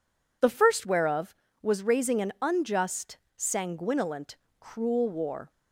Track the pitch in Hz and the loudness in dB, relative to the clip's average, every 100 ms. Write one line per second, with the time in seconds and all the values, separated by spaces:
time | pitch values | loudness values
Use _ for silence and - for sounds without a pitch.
0 | _ _ _ _ 247 - 453 - 190 180 | _ _ _ _ 0 6 4 4 0 2
1 | 160 151 185 _ _ _ 208 202 202 247 | 2 0 -4 _ _ _ -2 0 2 2
2 | 247 233 196 - 285 359 269 196 185 - | 2 0 -2 -2 -2 0 0 0 -2 -6
3 | - - _ _ - 208 185 165 185 277 | -10 -18 _ _ -4 -2 -4 -4 -2 -2
4 | 180 147 143 - _ _ - 226 233 240 | -2 -4 -10 -18 _ _ -16 -4 0 2
5 | 233 165 151 139 - _ _ | 0 -2 -4 -6 -12 _ _